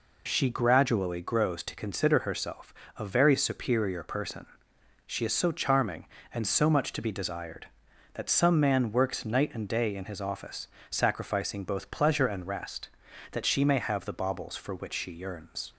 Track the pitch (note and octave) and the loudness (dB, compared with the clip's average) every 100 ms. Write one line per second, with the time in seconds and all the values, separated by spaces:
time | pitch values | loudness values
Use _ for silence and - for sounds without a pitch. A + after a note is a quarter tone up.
0 | _ _ - - C3 A#2 A#2+ B2+ C3+ A2+ | _ _ -4 0 0 2 6 6 6 2
1 | F#2 F2 F2 A2+ G2+ E2+ - - G#2 - | 2 -2 0 2 2 0 -8 -8 -8 0
2 | D3+ C#3+ - F#2 - - - - - - | 4 4 2 -4 -6 -8 -16 -20 -18 -8
3 | G#2 A#2 D3 C3+ - - - A#2 G#2 F2 | -2 4 6 4 2 -2 0 0 0 -4
4 | - G#2 G2+ - - - _ _ _ _ | -6 -6 -6 -10 -14 -20 _ _ _ _
5 | - - A2+ - F3+ - - C3+ A2 E2 | -10 -4 -2 2 0 0 2 2 2 -4
6 | - - - A#2+ A2+ - D#3 D3+ - - | -12 -20 -10 -4 -2 2 4 4 2 -4
7 | A2+ G2+ F2+ E2+ E2+ - - _ _ - | -4 -4 -6 -6 -8 -12 -16 _ _ -20
8 | - - - - E3+ E3 C#3+ C3 A#2 A2+ | -14 -8 -2 4 6 6 6 4 4 4
9 | C3 - A#2 A#2+ D3 A#2 G#2 A2+ A2+ G2 | 2 0 0 2 2 -2 -2 0 0 -2
10 | F#2+ G2+ G2 G2 - - - - - - | -6 -4 -4 -4 -8 -12 -14 -18 -10 0
11 | A2+ - G#2 G2+ G2 G2+ F#2+ G2 - - | 0 0 -2 -2 -2 -6 -4 -4 -4 0
12 | D3+ D3 B2+ G2 F2+ F#2+ - - - _ | 2 4 0 0 -6 -6 -8 -12 -14 _
13 | - - - A#2+ - - C#3+ C3+ - G2+ | -20 -20 -8 -4 -2 2 2 2 0 -4
14 | - - F#2+ F#2 E2+ - - F#2 F#2 - | -4 -4 -2 -2 -6 -10 -8 -8 -6 -6
15 | - E2+ F#2+ E2+ D#2 - - | -8 -8 -8 -8 -12 -14 -12